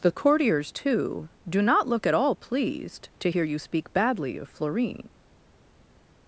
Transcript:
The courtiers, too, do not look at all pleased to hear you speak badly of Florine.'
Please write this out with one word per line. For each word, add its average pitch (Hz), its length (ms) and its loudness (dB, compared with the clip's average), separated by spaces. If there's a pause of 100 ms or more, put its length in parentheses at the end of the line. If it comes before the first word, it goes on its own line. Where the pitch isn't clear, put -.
The 175 100 4
courtiers, 262 600 2
too, 156 580 -2 (180)
do 185 140 0
not 262 260 4
look 233 200 -2
at 156 80 4
all 247 200 2
pleased - 720 -6 (100)
to 180 100 0
hear 175 160 2
you 151 160 -2
speak - 340 -6
badly 196 440 0
of - 120 -12
Florine.' 170 600 -4 (1200)